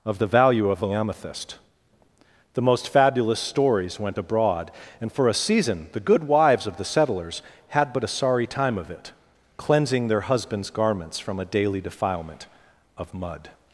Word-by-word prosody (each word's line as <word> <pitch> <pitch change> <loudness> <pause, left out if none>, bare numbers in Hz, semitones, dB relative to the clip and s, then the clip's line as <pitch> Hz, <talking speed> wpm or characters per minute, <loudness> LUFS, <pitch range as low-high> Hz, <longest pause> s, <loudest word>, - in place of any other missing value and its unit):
Of 110 -2 -4
the 110 - 0
value 120 -3 +5
of 100 -2 -1
the - - -2
amethyst 105 -1 -6 1.0
the 130 - -2
most 125 -1 +2
fabulous 125 -5 +4
stories 115 -6 0
went 100 -2 -5
abroad, 110 -7 -1 0.3
and 110 -1 -7
for 135 -4 +2
a 110 - +3
season 115 - +1
the 110 - -6
good 105 - +3
wives 150 +1 +4
of - - -8
the - - -7
settlers 90 - -1 0.3
had 145 -4 +1
but 135 - -2
a - - -2
sorry 125 -3 0
time 135 -6 -1
of 85 - -10
it, - - -14 0.5
cleansing 140 -5 +1
their 105 -2 +1
husbands' 110 -5 -3
garments 105 -7 -2
from 100 -3 -7
a 95 - -6
daily 100 0 -1
defilement 85 -4 -6 0.5
of - - -11
mud. 85 -5 -11
110 Hz, 170 wpm, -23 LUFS, 95-130 Hz, 1.0 s, value